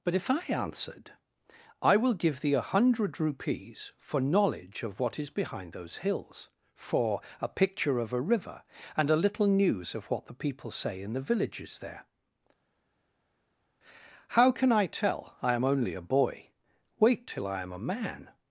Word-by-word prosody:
"But 175 0 0
if 190 +7 +1
I 305 +7 +1
answered: - - -4 0.7
'I 200 - +8
will 245 +1 +2
give 160 -6 0
thee 145 -1 +3
a 130 - 0
hundred 220 -1 +3
rupees 155 -4 -4
for 145 - -2
knowledge 135 - +1
of 105 -4 -7
what 125 +2 -1
is 145 -1 -4
behind 95 - -5
those 85 -1 -9
hills, 200 +2 -4 0.3
for - - -1 0.2
a - - -2
picture 190 -9 +1
of 115 +1 -4
a 125 - +1
river 215 - -1 0.3
and 155 -1 +2
a 155 - +6
little 205 +3 +2
news 195 - +2
of - - -8
what - - -2
the - - -14
people 130 -4 -5
say 95 -1 -4
in 100 +3 -7
the 130 +2 -2
villages 235 - -2
there'?" - - -12 2.2
"How 250 +2 +7
can 260 0 +3
I 210 -4 +5
tell? - - -2
I 125 - +3
am 120 +2 +1
only 135 -2 +1
a 90 -2 -11
boy. 135 0 +1 0.5
Wait 240 +2 +4
till - - -5
I 95 -1 -3
am 90 0 -8
a 90 +5 -8
man." 210 - -5
150 Hz, 170 wpm, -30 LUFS, 120-205 Hz, 2.2 s, I